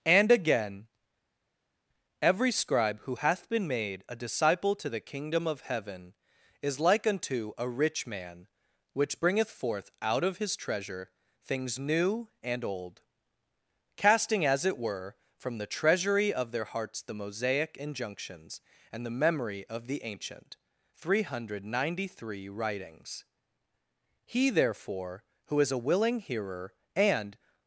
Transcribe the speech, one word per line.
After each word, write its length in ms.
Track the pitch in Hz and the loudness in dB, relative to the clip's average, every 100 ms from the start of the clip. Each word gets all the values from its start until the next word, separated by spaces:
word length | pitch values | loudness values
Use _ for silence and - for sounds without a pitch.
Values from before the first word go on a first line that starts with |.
And 260 | 165 185 208 | 6 6 8
again: 560 | 240 156 127 107 98 110 _ _ _ _ _ _ _ _ _ _ _ _ _ | 6 6 2 2 -8 -16 _ _ _ _ _ _ _ _ _ _ _ _ _
Every 280 | 160 185 254 | 2 4 0
scribe 500 | - - 131 107 104 | 0 0 2 2 0
who 160 | - 127 | -8 0
hath 320 | 147 185 - | 0 0 -2
been 180 | 226 175 | -2 0
made 380 | 120 104 95 - | -2 -2 -6 -10
a 80 | |
disciple 600 | 120 120 - 156 180 202 202 | -8 -6 2 2 4 0 -2
to 120 | 143 | -4
the 120 | 113 | -6
kingdom 460 | - 139 151 165 165 | -6 -10 -2 -2 -2
of 140 | 143 | -4
heaven, 540 | - 120 101 92 90 - _ _ _ _ | -4 -6 -4 -12 -14 -20 _ _ _ _
is 160 | 143 131 | -4 2
like 260 | 165 214 | 4 4
unto 480 | 220 196 - 127 107 - | 2 0 -2 -2 -2 -4
a 100 | 123 | -4
rich 400 | 120 156 - 120 | 2 2 0 -6
man 400 | 101 90 87 90 _ _ _ _ | -8 -8 -14 -20 _ _ _ _
which 260 | 135 143 - | -2 0 2
bringeth 300 | 170 202 220 | 2 2 0
forth 420 | - 123 104 - _ | -2 -4 -4 -8 _
out 220 | 110 123 | 0 2
of 140 | 180 180 | 0 -2
his 180 | 208 | -4
treasure 560 | - - 107 98 92 92 _ _ _ | -4 -4 -4 -4 -10 -10 _ _ _
things 340 | - 131 127 123 | -6 -4 -4 -4
new 520 | 139 160 180 226 226 _ | 0 2 2 0 -8 _
and 220 | 123 123 | -6 -4
old; 380 | 113 95 90 92 _ _ _ _ _ _ _ _ _ - | -2 -4 -8 -14 _ _ _ _ _ _ _ _ _ 4
casting, 480 | 208 220 - 214 | 6 6 4 2
as 200 | 147 139 | 4 4
it 140 | 180 139 | 2 0
were, 380 | 113 98 95 - _ _ | -2 -4 -8 -14 _ _
from 200 | 131 113 | -6 -4
the 100 | 104 | -6
treasury 680 | - 156 175 185 202 208 | 2 4 4 2 2 2
of 200 | 139 120 | 0 -2
their 120 | 113 | -4
hearts 360 | 110 117 110 - | -4 -4 -6 -8
the 140 | - | -10
Mosaic 640 | 107 104 104 123 139 156 - | -8 -8 -2 0 0 -2 -6
injunctions, 840 | 147 135 113 101 - 85 82 - _ _ _ | -8 -6 -6 -8 -12 -14 -14 -18 _ _ _
and 120 | 113 | -8
the 140 | 120 120 | -6 2
memory 480 | 156 160 117 98 - | 2 2 -4 -6 -6
of 220 | 117 117 | -10 -6
the 160 | 139 | -6
ancient, 520 | 117 101 - - - - _ _ _ | -6 -10 -12 -14 -16 -20 _ _ _
three 280 | _ 156 208 | _ 0 0
hundred 420 | 170 127 113 104 | 2 -4 -4 -6
ninety 460 | 101 123 147 175 196 | -4 -2 -2 -2 -6
three 400 | - 113 101 98 | -6 -8 -6 -8
writings. 760 | 101 110 101 82 80 - - - _ _ _ _ _ _ _ _ _ _ | -4 -4 -4 -8 -14 -14 -14 -16 _ _ _ _ _ _ _ _ _ _
He 240 | 247 269 | 0 4
therefore, 760 | 185 127 107 - 95 90 95 _ _ _ | 4 4 0 -6 -6 -6 -10 _ _ _
who 160 | 147 | 2
is 100 | 139 | 2
a 60 | 127 | 2
willing 420 | 120 185 226 240 | 2 2 2 -2
hearer, 540 | 190 117 98 90 92 _ _ | -4 -4 -4 -8 -10 _ _
and 440 | - 208 131 104 101 _ _ | 2 2 2 -4 -12 _ _